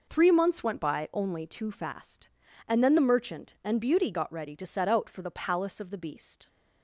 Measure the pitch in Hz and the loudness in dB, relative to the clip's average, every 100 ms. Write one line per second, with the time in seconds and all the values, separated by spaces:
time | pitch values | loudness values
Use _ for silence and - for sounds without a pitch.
0 | _ - 349 330 339 - 233 - 147 151 | _ 4 6 8 4 2 -4 -2 -2 -2
1 | 156 - 196 165 165 - 220 208 160 - | -4 -4 -4 -4 -8 -8 -8 -6 -8 -8
2 | - - - _ _ - - 233 254 311 | -12 -14 -16 _ _ -20 0 2 6 6
3 | 262 240 - 160 - _ 202 226 240 339 | 6 2 0 -12 -14 _ -2 -2 2 0
4 | 240 170 160 165 151 151 180 202 185 226 | 0 -2 -4 -6 -10 -10 -6 -2 2 2
5 | - - 180 - - 175 196 - 185 175 | 0 -10 -10 -8 -4 -2 -2 -8 -10 -8
6 | 165 - - - - _ _ _ | -10 -10 -16 -16 -20 _ _ _